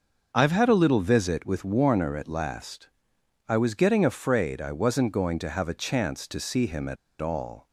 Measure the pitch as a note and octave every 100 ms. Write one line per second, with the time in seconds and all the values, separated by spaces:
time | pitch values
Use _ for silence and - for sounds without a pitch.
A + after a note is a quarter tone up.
0 | _ _ _ A#2 D3 F3+ B3 G#3 E3 B2
1 | F2+ A#2+ F2+ D#2+ - F#2+ G2 G#2+ C#3+ G#2+
2 | D#2 D2 C#2+ D#2+ D2+ A#1+ - - - _
3 | _ _ _ _ - A2+ A#2+ G#2+ F#3 A3
4 | D3+ - - B2 D#2 C2 C#2+ D2 A#2 C3+
5 | A#2+ G2 F2+ E2 D#2+ F2 E2+ E2 - C3+
6 | F2+ C2+ - F2 - B2+ A#2+ D#2 C2+ C2+
7 | _ - D#2 D#2+ A#1+ A1+ _